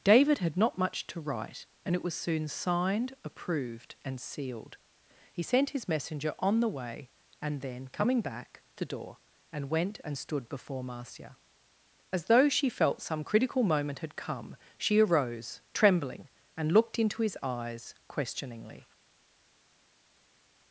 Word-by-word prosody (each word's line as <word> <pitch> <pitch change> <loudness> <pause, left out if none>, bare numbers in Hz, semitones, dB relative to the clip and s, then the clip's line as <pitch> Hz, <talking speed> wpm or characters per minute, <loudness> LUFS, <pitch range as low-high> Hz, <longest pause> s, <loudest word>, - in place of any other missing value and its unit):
David 270 +8 +8
had 170 -2 -1
not 220 -1 +3
much 185 +1 0
to 170 - -7
write 150 -3 -6 0.2
and 180 - +2
it 180 - -3
was 175 -3 -2
soon 160 -3 -1
signed, 185 - 0
approved, 125 -9 -5
and 130 -2 -5
sealed. 125 -3 -7 0.5
He 170 - -4
sent 260 +8 +3
his 275 -4 -4
messenger 155 -2 -2
on 200 +4 +3
the 235 - +4
way 130 - -6 0.3
and 150 -2 -3
then 130 -1 -7
coming 235 - +2
back - - -9 0.2
the - - -1
door - - -8 0.3
and 140 -3 -5
went 175 +7 0
and 145 -3 -5
stood 135 -4 -4
before 130 -1 -7
Marcia. 120 -1 -10 0.8
As 175 -4 -1
though 255 +5 +8
she 280 -1 +3
felt - - +1
some 155 -1 -3
critical 245 - +3
moment 145 -7 +1
had 160 -2 -8
come - - -6 0.2
she 210 0 +4
arose, 130 - +3
trembling, 175 -11 +4 0.3
and 160 0 0
looked 230 +2 +5
into 225 0 +2
his 215 -4 0
eyes 120 -2 -5
questioningly. 125 -3 -6
160 Hz, 150 wpm, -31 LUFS, 135-210 Hz, 0.8 s, David